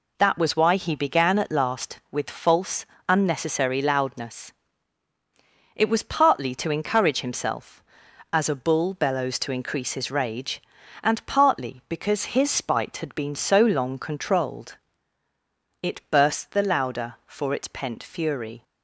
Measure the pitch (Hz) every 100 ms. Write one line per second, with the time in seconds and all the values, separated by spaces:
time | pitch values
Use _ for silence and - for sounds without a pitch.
0 | _ _ 196 - 165 - 165 185 170 147
1 | 143 165 170 202 - 151 131 127 - -
2 | _ 147 143 - 175 165 190 - - _
3 | - 190 190 151 156 - 131 131 143 143
4 | 135 127 117 - - _ _ _ _ _
5 | _ _ _ _ _ _ _ - 214 220
6 | - - 320 - 135 127 165 151 - 226
7 | 185 135 127 123 113 117 - - _ _
8 | - - - 160 151 139 165 160 175 190
9 | 143 131 131 127 - 127 127 147 123 -
10 | 120 143 123 113 135 - _ _ - -
11 | 214 226 - - 285 - 123 123 _ 165
12 | 202 208 - 254 285 - - 123 - -
13 | 147 - 143 143 - 196 233 151 127 131
14 | - 147 - 185 131 117 117 - _ _
15 | _ _ _ _ _ _ _ _ 175 -
16 | _ 147 147 - - 202 202 156 131 123
17 | 120 - _ - 139 139 - - 127 113
18 | - - 160 139 113 117 _ _